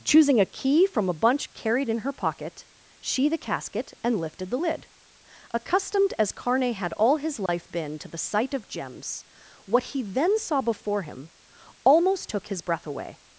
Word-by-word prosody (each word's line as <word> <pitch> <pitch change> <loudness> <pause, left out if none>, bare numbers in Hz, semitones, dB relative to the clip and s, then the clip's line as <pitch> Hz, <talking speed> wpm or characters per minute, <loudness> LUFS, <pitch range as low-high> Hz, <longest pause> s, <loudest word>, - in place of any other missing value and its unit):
Choosing 290 -5 +7
a 195 - +5
key 300 +8 +4
from 215 - 0
a - - +1
bunch 230 - +2
carried 235 +3 0
in 225 +1 0
her 275 +5 -3
pocket, - - -5 0.3
she 275 +3 +1
the 325 - 0
casket, - - -4
and 235 -3 +1
lifted 170 +3 -6
the 250 - -1
lid. 320 +4 -2 0.7
Accustomed 385 - +1
as 215 -2 +3
Carne 250 0 0
had 185 -5 -4
all 245 +8 +4
his 305 -3 -4
life 175 -3 -2
been 155 -3 -5
to - - -12
the 165 - -11
sight 225 - -1
of 260 - -5
gems, - - -7 0.4
what 240 +5 +2
he 275 -3 -4
then 305 - +2
saw 295 -9 0
before 205 -4 -2
him 150 -2 -12 0.5
almost 345 +7 +5
took 205 -3 -4
his 195 -4 -4
breath 170 -2 -3
away. 145 - -8
235 Hz, 185 wpm, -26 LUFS, 190-290 Hz, 0.7 s, Choosing